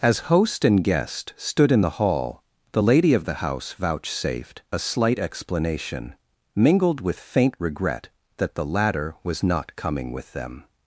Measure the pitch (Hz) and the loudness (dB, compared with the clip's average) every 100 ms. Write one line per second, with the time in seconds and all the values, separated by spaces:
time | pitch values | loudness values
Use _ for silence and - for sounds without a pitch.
0 | 120 113 - 170 220 - 127 101 90 82 | 2 0 2 2 2 2 4 4 4 0
1 | 58 - - - - - 143 120 87 - | -2 -12 -14 -12 -4 2 4 4 2 2
2 | 101 76 62 57 _ _ _ 113 104 139 | 0 0 -4 -10 _ _ _ 0 4 6
3 | 170 113 80 80 80 67 - - 90 76 | 6 2 0 -4 -4 -6 -10 -4 -4 -4
4 | - - 76 60 - - _ 87 - - | -6 -6 -4 -4 -8 -20 _ -6 -4 0
5 | 113 - 92 - - 85 82 78 - 67 | 0 0 -4 -8 -6 -2 -2 -4 -8 -10
6 | 60 - _ _ _ - 123 185 180 143 | -10 -16 _ _ _ 2 4 4 2 0
7 | 90 80 - - 131 - 85 76 90 58 | -4 -6 -2 2 2 0 -6 -2 -4 -4
8 | - _ _ - 92 - 76 95 107 85 | -12 _ _ -6 -4 -4 -4 0 0 -2
9 | 78 - 90 80 92 82 - - 85 71 | -6 -6 -6 -2 0 0 -4 -8 -6 -4
10 | 64 64 - 69 62 64 - _ | -6 -10 -10 -10 -10 -14 -20 _